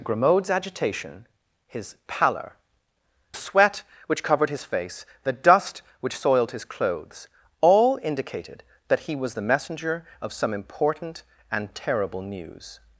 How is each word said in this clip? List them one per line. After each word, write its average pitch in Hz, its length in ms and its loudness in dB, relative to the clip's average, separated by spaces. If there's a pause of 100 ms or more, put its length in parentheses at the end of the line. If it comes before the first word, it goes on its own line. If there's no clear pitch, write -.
Grimaud's 147 460 2
agitation, 120 760 -4 (400)
his - 280 -12 (120)
pallor, - 460 0 (800)
sweat - 480 2 (240)
which - 180 -2
covered 151 260 2
his 147 140 -8
face, 92 400 -6 (200)
the 131 80 -2
dust 175 500 4 (180)
which 127 160 -4
soiled 127 360 2
his - 120 -10
clothes, - 640 -6 (320)
all 220 420 6
indicated 135 600 -6 (260)
that 131 120 2
he 156 160 -6
was 127 180 -6
the 110 80 -6
messenger 160 600 -2 (180)
of 107 100 -8
some 110 220 -2
important 151 680 -4 (280)
and 104 240 -6
terrible 101 480 -4
news. 95 580 -14 (200)